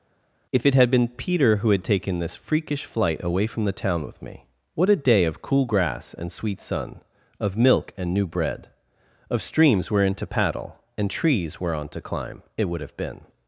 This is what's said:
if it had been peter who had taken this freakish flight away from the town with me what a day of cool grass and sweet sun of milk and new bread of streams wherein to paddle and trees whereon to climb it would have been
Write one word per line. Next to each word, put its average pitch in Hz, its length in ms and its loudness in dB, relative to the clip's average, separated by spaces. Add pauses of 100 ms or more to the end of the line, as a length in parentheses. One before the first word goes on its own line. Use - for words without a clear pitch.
(500)
if 127 140 0
it 139 80 4
had 127 180 4
been 123 180 4
peter 139 480 2
who 104 140 0
had 98 140 2
taken 92 360 0
this 85 140 -4
freakish - 520 -4
flight - 360 -2
away 92 240 0
from 110 180 -4
the 98 80 0
town 87 300 -2
with - 200 -12
me 55 240 -16 (260)
what 185 160 2
a 202 80 6
day 113 280 4
of 80 180 -2
cool 139 240 2
grass 87 480 -2
and 87 180 -6
sweet 104 260 -4
sun 64 420 -6 (380)
of 101 180 -2
milk 110 420 4
and 90 160 -2
new 98 120 2
bread 78 440 -4 (580)
of 113 140 -2
streams 123 480 2
wherein 98 240 2
to - 120 -8
paddle 90 500 -4 (200)
and 101 140 -2
trees 98 500 -2
whereon 80 280 -4
to 82 120 -8
climb 58 420 -8 (140)
it 107 80 0
would 85 160 -4
have 73 160 -10
been 73 320 -8 (180)